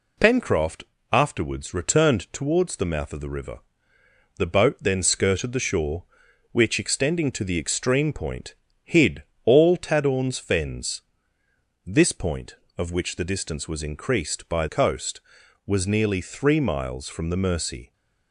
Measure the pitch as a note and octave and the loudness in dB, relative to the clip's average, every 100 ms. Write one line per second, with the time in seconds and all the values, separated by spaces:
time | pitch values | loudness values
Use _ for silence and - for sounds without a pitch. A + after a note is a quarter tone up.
0 | _ _ G#3+ B3 - F2+ D#2+ - - _ | _ _ 4 4 2 0 0 -6 -20 _
1 | _ A#2 C#3+ - D2 C#2 - F2+ - D#3 | _ 2 2 -2 -6 -6 -6 -6 2 4
2 | D#3+ G#2+ - - C#3 E3+ F3+ - F2+ D#2 | 4 2 -2 -8 -2 0 0 -2 -2 -2
3 | C#2+ D2+ D2 C#2 C2 A1+ _ _ _ _ | -4 -8 -8 -8 -10 -14 _ _ _ _
4 | _ _ _ - F2 G2 A#2+ - G2+ F#2+ | _ _ _ -4 2 4 4 4 -2 0
5 | F2 - G2 F#2 B2 B2+ - F2+ D2+ E2 | 0 2 2 2 -2 -4 -2 -2 -2 -4
6 | _ _ _ _ _ A#2 A2 - - - | _ _ _ _ _ 2 2 0 -4 0
7 | C3+ F3 D3 - F#2+ E2+ D2 - B2+ C3 | 0 0 -2 -2 -2 -2 -2 -4 0 2
8 | D3+ - D2 B1+ - _ _ _ _ E3+ | 0 -2 -6 -6 -12 _ _ _ _ 4
9 | A#2 C#2+ - _ - C#3 E3 F3+ - D3+ | 4 2 -16 _ 6 8 6 2 0 0
10 | C#3 C3 C3 - - F2+ C#2+ B1 - - | 0 0 -2 -6 -2 -2 -2 -8 -10 -12
11 | _ _ _ _ _ _ _ _ E2+ A2+ | _ _ _ _ _ _ _ _ -2 2
12 | F3 - F2+ C2+ A#1+ - _ - E2+ F2 | 2 0 -4 -4 -8 -20 _ -8 -2 -2
13 | - - F2 G2 - D2 - D#2 D2 D2 | -4 -6 -6 -6 -6 -8 -8 -8 -8 -8
14 | - B2 - - - E2 D#2+ - A#2+ C#2+ | -2 -2 -2 -10 -4 -4 -2 0 0 0
15 | - - _ - _ _ - G2 F#2 G#2+ | -10 -12 _ -20 _ _ -2 -2 0 0
16 | G#2+ F#2+ - - C#3 D#3 A#2+ C#2+ B1+ B1+ | 0 -2 -6 -2 0 2 0 -2 -6 -8
17 | - - E2 F2+ F#2+ E2+ - C2 - _ | -12 -6 -4 -2 0 -2 -4 -10 -16 _
18 | _ _ _ | _ _ _